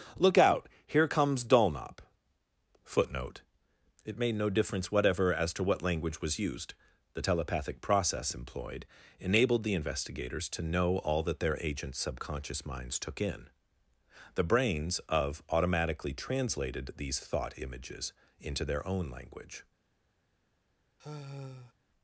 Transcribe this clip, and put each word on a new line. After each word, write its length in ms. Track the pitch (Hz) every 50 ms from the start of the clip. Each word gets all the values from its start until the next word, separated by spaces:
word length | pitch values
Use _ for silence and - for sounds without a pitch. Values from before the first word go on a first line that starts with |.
| - - -
"Look 180 | - 170 190 180
out! 320 | 185 156 104 78 - - - - - _
Here 200 | - - 151 160
comes 360 | 151 - 156 143 143 139 127 120
Dulnop!" 580 | 113 131 120 110 90 73 62 57 - - - - _ _ _ _ _ _ _ _ _ _ _ _ _ _ - _
Footnote: 600 | - - - - - 73 65 62 60 - - _ _ _ _ _ _ _ _ _ _ _ _ _
It 140 | 110 101
made 160 | 110 120 120 110
no 160 | 104 107 107
difference 420 | 95 113 101 - - 95 92 -
whatever 400 | 104 104 101 101 90 92 95 90
as 220 | 82 78 85 85 -
to 100 | - 92
what 200 | 92 95 - -
language 380 | 90 87 80 87 82 78 -
was 180 | - - - -
used. 340 | 104 82 60 - - - - _ _ _ _ _ _ _ _
The 80 | -
telepathic 640 | - 95 90 82 82 - 90 78 73 - 67 -
process 520 | - - 101 101 92 - - 60 - - -
employed 520 | 58 60 - - 64 62 - 71 67 - _ - - - - - -
enabled 440 | 90 90 98 110 123 120 120 117 104
the 100 | 110 98
investigators 760 | 85 73 71 67 - - - 76 73 64 62 - 76 - -
to 100 | - -
know 380 | 82 80 82 90 90 87 92 92
all 220 | - 78 76 78 80
that 180 | 87 78 -
their 200 | 90 80 76 67
agents' 380 | - 80 73 71 - 69 65 -
subconscious 640 | - 78 65 65 - - 76 71 69 - 69 - -
minds 320 | 67 67 64 62 62 -
took 220 | - - - 67 -
in. 300 | 104 98 65 55 58 - _ _ _ _ _ _ _ _ _ _ _ _ - - - - _
The 120 | - 85
brains 520 | 82 113 123 135 113 82 76 76 85 - - - -
of 340 | 80 78 71 71 71 - - -
automatically 640 | 82 82 85 90 87 82 82 80 78 - - 71 67
translated 800 | - - - 131 135 131 117 - 71 69 65 64 65 65 67 -
these 240 | - 73 67 65 -
thought 400 | - - - 73 60 60 - -
images 540 | 73 65 60 60 60 - - 62 - - _ _ _ _ _ _
into 240 | - 76 73 - 76
their 240 | 69 73 73 -
own 220 | 92 95 92 87 69
language. 560 | 60 62 62 - - - - - - - - _ _ _ _ _ _ _ _ _ _ _ _ _ _ _ _ _ _ _ _ _ _ _ _ _ _ _ - 151 151 147 143 139 139 139 135 131 131 127 123 120 _ _ _ _ _ _